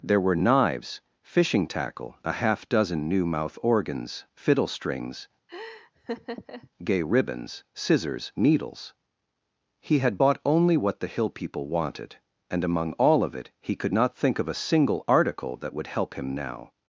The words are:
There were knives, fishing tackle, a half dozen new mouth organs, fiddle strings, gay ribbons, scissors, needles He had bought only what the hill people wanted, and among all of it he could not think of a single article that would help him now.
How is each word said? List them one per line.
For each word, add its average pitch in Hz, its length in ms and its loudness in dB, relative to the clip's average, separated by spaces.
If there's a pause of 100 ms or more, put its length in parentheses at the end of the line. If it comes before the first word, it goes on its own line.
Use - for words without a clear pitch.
There 101 180 4
were 92 140 2
knives, 90 640 2 (220)
fishing 117 460 2
tackle, 60 560 -8
a 80 80 -2
half 107 360 -2
dozen 85 400 0
new 92 160 2
mouth 78 380 -2
organs, 73 720 -2
fiddle 139 320 2
strings, 65 600 -6 (1600)
gay 92 180 2
ribbons, 76 640 -2 (100)
scissors, 80 640 -2
needles 110 580 0 (840)
He 151 180 2
had 123 220 0
bought 139 260 4
only 170 320 4
what 101 240 0
the 92 60 -4
hill 110 240 -2
people 73 380 -6
wanted, 76 480 -4 (340)
and 90 120 0
among 85 300 0
all 135 320 4
of 73 100 -4
it 64 140 -10 (140)
he 104 140 -4
could 95 180 -2
not 113 240 2
think 131 240 0
of 82 80 -2
a - 140 -6
single 139 440 2
article 120 520 0
that 76 160 -8
would 76 120 -6
help - 300 -4
him 67 180 -6
now. 62 380 -8 (160)